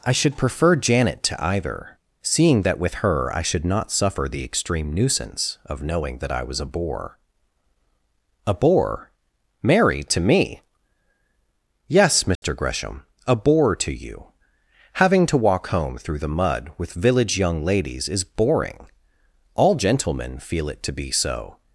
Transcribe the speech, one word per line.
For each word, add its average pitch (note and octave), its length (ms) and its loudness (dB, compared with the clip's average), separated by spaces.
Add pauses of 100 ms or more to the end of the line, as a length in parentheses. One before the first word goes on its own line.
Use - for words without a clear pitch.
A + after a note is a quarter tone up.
"I B2 80 0
should C3+ 260 0
prefer D#3+ 380 4
Janet A#2+ 480 2
to - 220 -4
either, E2+ 520 -4 (240)
seeing D3+ 420 4
that F2+ 160 0
with F2 160 -2
her C#2+ 400 0
I E2 80 -2
should D#2+ 220 -2
not F#2+ 260 -2
suffer F#2+ 360 -2
the C#2 160 -6
extreme D2+ 480 -4
nuisance - 760 -2
of C#2 180 -8
knowing D2 360 -4
that C#2 120 -6
I B1+ 100 -4
was B1+ 180 -8
a C#2+ 60 -6
bore." B1+ 540 -6 (1300)
"A G#2 80 0
bore! C3 580 0 (500)
Mary, B2 420 4
to - 160 -2
me?" C3+ 420 2 (1200)
"Yes, F3 400 4
Mister F2 280 -2
Gresham, B1+ 500 -6 (220)
a B2 100 4
bore C#3 400 4
to - 160 -6
you. A1+ 360 -14 (680)
Having F#3 320 4
to D#3 100 0
walk A2 320 2
home C#2 300 -2
through D2+ 200 -6
the D2+ 100 -6
mud D2+ 500 -2
with F2 160 -8
village A#2+ 420 2
young E2+ 260 0
ladies D2+ 460 -2
is F#2 160 -4
boring. - 640 -2 (680)
All F3+ 200 4
gentlemen D2 640 -2
feel D2+ 320 -4
it - 140 -12
to - 80 -6
be C2+ 180 -8
so." A#1 480 -4 (160)